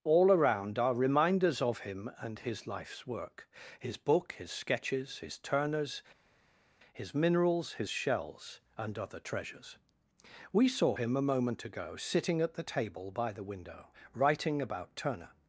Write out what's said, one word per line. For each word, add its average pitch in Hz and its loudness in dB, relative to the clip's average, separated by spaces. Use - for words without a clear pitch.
All 175 8
around 113 4
are 123 4
reminders 156 4
of 120 0
him 98 -8
and 110 -8
his 113 -6
life's 98 -10
work 101 -10
his 117 -8
book, 165 2
his - -12
sketches, - -4
his - -12
Turners, 147 -2
his - -12
minerals, 170 2
his 101 -4
shells, - -4
and 107 -6
other 95 -8
treasures. - -8
We 247 6
saw 135 2
him 120 0
a 139 2
moment 127 0
ago 87 -8
sitting 165 0
at 165 -2
the 170 -8
table 98 -6
by 117 -4
the 104 -10
window 92 -12
writing 143 2
about 92 -8
Turner. 104 -6